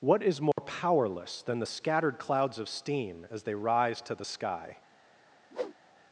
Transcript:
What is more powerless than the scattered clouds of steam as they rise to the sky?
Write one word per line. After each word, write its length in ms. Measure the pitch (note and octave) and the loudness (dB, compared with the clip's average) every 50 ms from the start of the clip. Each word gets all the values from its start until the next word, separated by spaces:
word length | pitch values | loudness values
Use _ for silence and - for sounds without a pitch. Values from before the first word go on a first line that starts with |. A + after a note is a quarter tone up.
What 220 | B2+ C3+ F#3 A3 G#3+ | 6 6 4 6 6
is 180 | G#3 E3 C#3 | 2 2 4
more 200 | D3 D3+ - - | 2 2 2 2
powerless 800 | - - - - - F3 F3+ D3 A#2+ G2+ F#2 F2 F2 - - - | -2 -8 -8 -2 2 4 6 6 4 2 0 -4 -8 -10 -12 -8
than 180 | - - A#2+ A#2 | -4 -4 -2 -2
the 60 | A2 | -4
scattered 560 | - - - - D#3+ D#3 D#3+ D#3+ D3+ B2 - | -6 -6 -4 -2 0 2 2 2 0 -2 -2
clouds 400 | - - C#3+ C3+ C3+ C3+ A2+ A2+ | -2 0 2 2 2 0 -2 -6
of 100 | G#2+ - | -8 -8
steam 560 | - - - - C#3+ C#3+ A#2 F#2+ F2 E2+ E2+ - | -8 -8 -6 -4 -2 -2 -2 -4 -8 -12 -12 -10
as 120 | A2+ G#2+ - | -12 -8 -4
they 120 | A#2 G#2 | -4 -4
rise 440 | G#2 G#2 A2+ A#2 A#2+ A#2+ A#2+ A#2 - - | -2 0 2 4 4 4 2 0 -4 -6
to 100 | - A#2 | -8 -8
the 140 | - G2+ | -8 -6
sky? 500 | - - - A2+ G#2 F2+ E2 E2 - - - _ _ _ _ _ _ _ _ _ _ _ _ _ _ - - B4 - - _ _ _ _ _ _ _ | -10 -8 -6 -4 -4 -4 -4 -8 -14 -16 -18 _ _ _ _ _ _ _ _ _ _ _ _ _ _ -8 -8 -8 -8 -8 _ _ _ _ _ _ _